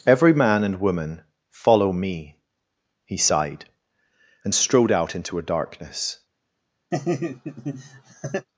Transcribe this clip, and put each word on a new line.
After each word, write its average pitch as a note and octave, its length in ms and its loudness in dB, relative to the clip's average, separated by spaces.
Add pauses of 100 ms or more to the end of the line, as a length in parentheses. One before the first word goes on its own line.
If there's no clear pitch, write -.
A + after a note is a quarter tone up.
'Every D3 280 6
man A2 300 2
and G2 160 -2
woman E2+ 420 -2 (300)
follow G2+ 420 4
me,' F2+ 440 -6 (680)
he F#2+ 120 -8
sighed, D2+ 480 -2 (800)
and G2+ 100 -4
strode A#2+ 380 2
out E2+ 240 -2
into F2 240 -8
a - 20 -8
darkness. - 800 -8 (2500)